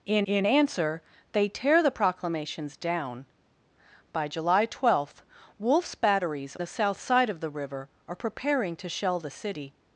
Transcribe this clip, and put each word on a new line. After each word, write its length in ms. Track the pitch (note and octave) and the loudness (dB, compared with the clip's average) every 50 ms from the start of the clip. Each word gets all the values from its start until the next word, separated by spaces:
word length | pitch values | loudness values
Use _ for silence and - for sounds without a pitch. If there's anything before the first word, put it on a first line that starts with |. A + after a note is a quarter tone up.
| _ | _
In 180 | - G#3+ G#3+ G3+ | 0 0 0 2
in 180 | F#3+ G3+ G3+ G3 | 2 0 2 2
answer, 560 | G3+ B3+ D4 D4 C#4 - - D#3+ D3+ D#3 E3 _ _ _ - _ _ | 4 4 4 4 2 0 -2 -2 -2 -4 -6 _ _ _ -20 _ _
they 160 | - G#3+ G#3 G3+ | 0 0 0 0
tear 340 | - - - C#4 D#4 E4+ | -2 -2 2 4 4 6
the 80 | D#4+ C#4 | 4 4
proclamations 840 | - - A3 F#3 F3+ - - E3+ E3 D#3 D3+ - - - D3+ D3 - | 2 2 0 0 0 0 -4 -4 -4 -4 -4 -6 -8 -8 -8 -8 -8
down. 480 | _ - E3+ F3 E3+ D3 B2+ B2 B2 C3+ _ _ _ _ _ _ _ _ _ _ _ _ _ - - _ _ | _ -4 -2 -2 -2 -4 -6 -8 -10 -14 _ _ _ _ _ _ _ _ _ _ _ _ _ -20 -20 _ _
By 160 | - E3 D3+ D3+ | -4 -2 -2 -2
July 380 | - D#3+ D#3+ F3 F3+ G3+ A3+ | -4 -2 2 2 4 4 2
twelfth 560 | A3+ - - - A#3+ F#3+ D3 D3 - - - _ _ - - - - _ _ | 0 -2 0 2 4 4 4 0 -4 -10 -20 _ _ -20 -20 -20 -20 _ _
Wolfe's 360 | G3+ A#3 C#4 F4 F4 - - | 2 2 2 2 2 -2 -4
batteries 640 | _ - G#3 G3+ G3 F#3 D#3+ D3+ C#3+ C#3 C3+ - | _ 2 2 4 2 0 -2 -4 -4 -8 -10 -6
the 80 | - F3 | -8 -8
south 340 | - - - G#3+ G3+ G3 - | -6 -2 0 0 0 0 -4
side 300 | - - B3+ B3+ B3+ A3+ | -2 2 2 2 4 2
of 100 | F3+ D#3+ | -2 -4
the 120 | E3 D#3 | -6 -6
river 360 | C#3+ D3 C#3+ C3+ C#3 C3+ C3+ - _ _ _ | -4 -6 -6 -4 -6 -8 -10 -12 _ _ _
are 80 | - F3 | -12 -10
preparing 600 | _ - A3 _ - - C#4+ D4 C4+ G#3+ F3 E3+ | _ -6 -6 _ -4 -2 0 0 0 0 -2 -4
to 120 | - - E3+ | -6 -8 -8
shell 300 | - - G#3 F#3 F3+ F3 | -6 -2 -2 0 0 0
the 100 | D#3 C#3+ | -4 -6
city. 460 | - - - G#3 F#3 D#3 C#3+ C#3 _ _ _ _ _ | -10 -6 -6 -6 -6 -6 -8 -10 _ _ _ _ _